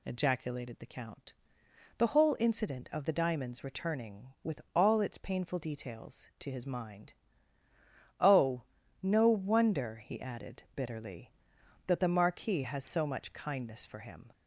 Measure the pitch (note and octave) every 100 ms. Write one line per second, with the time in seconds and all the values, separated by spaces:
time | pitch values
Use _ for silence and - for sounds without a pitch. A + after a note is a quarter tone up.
0 | - B2 C#3+ B2+ B2+ B2 B2 - A#2+ -
1 | A2+ - - _ _ _ _ _ - _
2 | A#3 D4 D#4 - A#3 A3 D3+ B2+ - D#3
3 | C#3+ D3+ E3+ D#3+ B2 B2 C#3 - E3+ C#3+
4 | A2+ G2+ B2+ - E3 D#3 - - G3+ A3
5 | G#3 - - F#3 F3+ F3+ D#3+ D3 B2+ A2+
6 | - - - _ D3 C3 B2+ B2+ A2 G#2
7 | G#2 _ _ _ _ _ _ _ _ -
8 | _ _ F#3+ G3 C3+ B2 _ _ _ _
9 | F#3+ G#3+ A3+ G#3+ F#3+ A3 A3+ E3 A#2+ A2
10 | - B2 B2+ A#2+ G#2+ B2 - - B2 A2+
11 | A2 F2 A#2+ _ _ _ - _ - F3
12 | F3 F3 F3 - - F3 B2+ C#3+ - E3+
13 | D3 B2+ - - - C#3 A#2 A2 - G#2+
14 | G#2+ E2+ G#2+ _